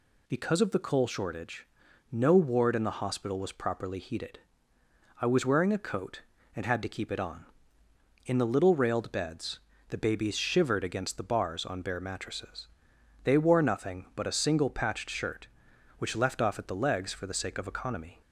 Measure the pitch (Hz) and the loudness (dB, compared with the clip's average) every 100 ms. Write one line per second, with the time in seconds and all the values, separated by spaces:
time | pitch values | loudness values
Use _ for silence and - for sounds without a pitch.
0 | _ _ _ 131 - 165 208 190 - 139 | _ _ _ -6 0 2 2 0 2 0
1 | 120 - 92 82 85 - - _ _ _ | 2 -2 -4 -6 -12 -14 -18 _ _ _
2 | _ 117 131 190 147 120 120 117 107 - | _ 0 6 6 6 4 4 2 -2 -2
3 | 101 - 101 95 95 - 98 90 95 95 | -6 -4 -6 -4 -6 -4 -4 -4 -6 -8
4 | - 104 - - _ _ _ _ _ _ | -6 -8 -8 -14 _ _ _ _ _ _
5 | _ - 120 127 123 143 185 214 - 98 | _ -4 2 2 4 2 2 0 -2 -6
6 | 92 - - _ _ - 113 117 104 - | -6 -14 -20 _ _ -6 -2 0 -2 -6
7 | 104 98 90 - - _ _ _ _ _ | -4 -4 -4 -8 -20 _ _ _ _ _
8 | _ _ - 127 117 131 180 160 117 117 | _ _ -2 2 4 6 6 6 4 2
9 | 110 104 85 82 - - _ _ _ 110 | -2 -4 -4 -8 -12 -12 _ _ _ -2
10 | 110 110 107 - - 180 151 101 90 95 | 0 2 0 -2 0 2 4 2 0 -4
11 | 92 - 98 117 87 85 87 92 92 87 | -6 -8 0 0 0 -4 -6 -6 -4 -4
12 | 92 92 - - - - - _ _ _ | -6 -8 -10 -12 -12 -18 -20 _ _ _
13 | _ - - 143 160 170 143 98 98 92 | _ -4 2 4 6 6 6 2 -4 -10
14 | - - 101 - 147 151 135 - 117 - | -10 -6 -4 0 2 2 0 0 -4 -4
15 | - - 95 - - _ - - - - | -8 -6 -6 -8 -18 _ -20 -20 -20 -8
16 | 113 110 127 - 113 - - 95 139 101 | -4 0 0 2 0 0 -8 -2 0 0
17 | 98 - 98 92 92 - 95 - 127 107 | -4 -8 -6 -4 -4 -6 -8 -6 -6 -6
18 | 82 - _ | -10 -20 _